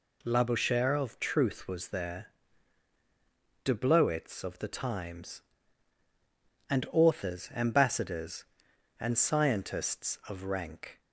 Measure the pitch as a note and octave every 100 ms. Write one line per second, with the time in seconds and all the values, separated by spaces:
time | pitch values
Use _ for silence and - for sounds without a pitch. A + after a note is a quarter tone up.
0 | _ _ A#2+ A#2+ A#2+ A#2 - A#2+ B2+ D3
1 | C3 - - - A#2 - - F2+ - F#2+
2 | F2 F2+ A2 _ _ _ _ _ _ _
3 | _ _ _ _ _ _ - A2+ C3 E3
4 | B2 E2 - - F#2 - G#2+ - B2+ G2+
5 | F2 E2+ - - _ _ _ _ _ _
6 | _ _ _ _ _ _ _ C3+ - E3
7 | E3 - F#2+ F2+ - A#2+ A#2+ C3 C3+ -
8 | F#2+ E2+ E2 - - _ _ _ _ _
9 | A2+ A#2+ - D3+ D3+ G#2+ F#2 F2 - -
10 | - - - F#2 F#2+ F#2+ E2 D#2 - -
11 | _